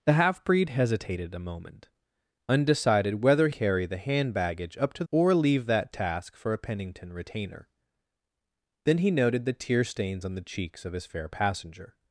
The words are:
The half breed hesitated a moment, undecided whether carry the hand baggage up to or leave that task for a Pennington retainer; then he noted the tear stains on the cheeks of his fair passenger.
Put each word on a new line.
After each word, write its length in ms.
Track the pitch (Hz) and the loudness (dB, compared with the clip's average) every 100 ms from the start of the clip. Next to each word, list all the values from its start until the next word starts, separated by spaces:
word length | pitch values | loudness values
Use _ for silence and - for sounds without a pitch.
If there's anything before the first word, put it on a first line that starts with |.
The 80 | - | 4
half 300 | 151 175 185 | 4 4 0
breed 260 | - 185 180 | 2 2 2
hesitated 680 | 123 123 110 - 90 87 | 2 2 0 -2 -6 -6
a 40 | 90 | -8
moment, 500 | 87 85 85 - - _ _ _ _ _ - | -8 -10 -12 -18 -20 _ _ _ _ _ 0
undecided 720 | 135 143 147 123 104 101 104 | 2 4 2 4 4 2 2
whether 260 | 123 147 156 | 4 4 2
carry 340 | - 104 92 | 0 0 0
the 120 | 87 90 | -2 -6
hand 360 | 135 139 135 | -4 -2 -2
baggage 440 | 98 87 85 87 - | -2 -4 -4 -10 -4
up 160 | 139 | -4
to 100 | - 170 | -4 -2
or 240 | 156 180 | 2 4
leave 320 | 180 147 139 117 | 4 4 2 2
that 260 | 113 - | 0 0
task 440 | - 92 87 - - | -4 -4 -4 -8 -8
for 160 | 113 | -4
a 60 | 110 | -4
Pennington 540 | - 101 95 87 90 | -4 -6 -8 -12 -12
retainer; 560 | 87 85 110 98 - - _ _ _ _ _ _ _ _ _ _ _ | -12 -8 -8 -8 -12 -20 _ _ _ _ _ _ _ _ _ _ _
then 140 | - 165 | 0 2
he 120 | 196 | 2
noted 340 | 160 120 120 | 4 2 2
the 80 | 120 | -2
tear 280 | 123 - 120 | -6 0 0
stains 420 | 123 - 95 95 | 0 -2 -4 -4
on 100 | 92 | -6
the 80 | 92 | -8
cheeks 420 | 87 - 87 - | -8 -6 -6 -8
of 80 | 90 | -8
his 140 | 90 - | -8 -8
fair 220 | 82 78 | -10 -8
passenger. 680 | - 101 95 82 80 101 _ _ | -2 -2 -2 -12 -16 -20 _ _